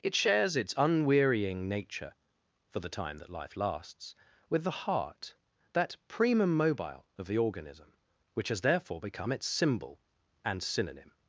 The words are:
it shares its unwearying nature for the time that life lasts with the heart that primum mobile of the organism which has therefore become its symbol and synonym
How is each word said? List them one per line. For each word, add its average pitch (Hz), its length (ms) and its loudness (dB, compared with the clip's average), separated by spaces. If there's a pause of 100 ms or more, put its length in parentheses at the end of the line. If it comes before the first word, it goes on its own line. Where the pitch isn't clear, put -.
it - 120 -2
shares 196 420 2
its 107 200 -2
unwearying 135 920 4
nature 98 460 -6 (540)
for - 100 -6
the 87 100 -8
time 76 280 -6
that - 120 -16
life 80 260 -10
lasts 92 600 -4 (340)
with 160 140 0
the - 240 -4
heart 98 480 -4 (380)
that 175 220 0 (120)
primum 220 480 4
mobile 135 480 0 (140)
of 90 100 -10
the 104 100 0
organism 82 540 -2 (420)
which 113 140 -2
has 101 140 -2
therefore 127 400 0
become 101 300 -6
its - 140 -4
symbol 101 540 0 (460)
and 95 180 -2
synonym 73 480 -6 (160)